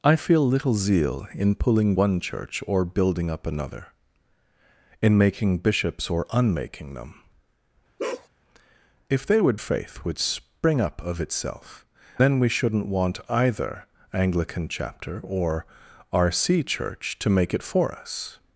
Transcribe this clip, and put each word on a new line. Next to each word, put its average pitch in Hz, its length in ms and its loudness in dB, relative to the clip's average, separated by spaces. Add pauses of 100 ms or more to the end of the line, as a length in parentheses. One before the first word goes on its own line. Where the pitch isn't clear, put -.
I 151 120 6
feel 160 280 4
little 131 300 2
zeal 92 640 2
in 101 180 2
pulling 107 400 4
one 95 280 2
Church - 440 -10
or 95 200 0
building 87 440 0
up 80 160 -6
another, 73 440 -6 (1120)
in 107 140 6
making 101 420 4
Bishops - 500 -2
or 85 240 0
unmaking 82 600 -2
them. - 260 -14 (1900)
If 135 160 -2
they 214 160 2
would 117 180 2
Faith - 500 -6
would 80 140 -4
spring - 600 -2
up 90 220 -2
of 85 180 -6
itself, - 680 -8 (300)
then 135 200 4
we 123 100 2
shouldn't 107 400 -2
want 92 400 -2
either 117 580 -2 (280)
Anglican 87 540 0
Chapter - 540 -10
or 85 440 -2 (440)
R 90 200 4
C. 175 320 0
Church - 560 -8
to - 100 0
make 92 240 4
it - 100 -2
for - 300 0
us. - 460 -14 (160)